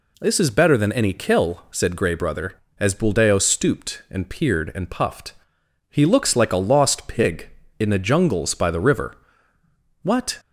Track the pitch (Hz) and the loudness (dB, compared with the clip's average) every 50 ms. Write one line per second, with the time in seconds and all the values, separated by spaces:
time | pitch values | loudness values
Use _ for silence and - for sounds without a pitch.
0 | _ _ _ _ - 208 226 - 190 139 104 139 170 170 147 110 104 101 104 123 | _ _ _ _ -4 -2 0 2 0 2 2 2 4 4 4 4 2 0 0 0
1 | 110 98 90 - - - 226 233 92 82 85 - - _ - - 104 90 87 - | 0 0 -2 -4 -2 0 0 2 0 -2 -4 -10 -14 _ -6 -2 -2 -2 -2 -2
2 | 98 90 85 80 90 80 76 82 82 92 - _ _ _ _ _ 104 101 95 - | -2 -2 -2 -2 -4 -4 -4 -6 -8 -10 -12 _ _ _ _ _ -2 -2 -2 0
3 | 113 110 95 117 113 107 101 98 - - - - - 170 104 - - - - - | -2 0 2 4 4 4 4 2 2 0 -2 0 0 -2 -2 -2 -6 -14 -14 -14
4 | - _ - 95 90 - - - 165 135 95 80 80 - - 95 90 - - - | -16 _ -8 -8 -8 -8 -6 -4 -2 0 0 -2 -4 -6 -8 -10 -10 -10 -4 -4
5 | 139 - - - - - - - _ _ _ _ _ _ _ _ _ _ _ 147 | -4 -4 -4 -12 -18 -20 -20 -20 _ _ _ _ _ _ _ _ _ _ _ 2
6 | 147 160 220 - - - - 123 113 - - 92 92 101 135 147 139 - - - | 4 4 4 2 2 0 2 2 2 2 2 -2 2 2 4 4 4 2 0 -6
7 | - - - - 110 98 82 - - - - - - _ _ _ 110 104 101 95 | -8 -10 -2 0 0 0 0 -6 -14 -18 -20 -20 -20 _ _ _ -2 0 0 0
8 | 92 104 135 170 185 160 104 85 71 - - - 95 87 82 85 92 139 139 80 | 0 0 2 2 2 2 0 -2 -4 -6 -4 -2 -2 -2 0 0 2 2 0 0
9 | 64 58 - _ _ _ _ _ _ _ _ _ _ _ _ _ _ _ _ _ | -4 -10 -12 _ _ _ _ _ _ _ _ _ _ _ _ _ _ _ _ _
10 | _ 170 233 254 - - - - _ _ | _ -2 -2 -2 -2 -6 -12 -12 _ _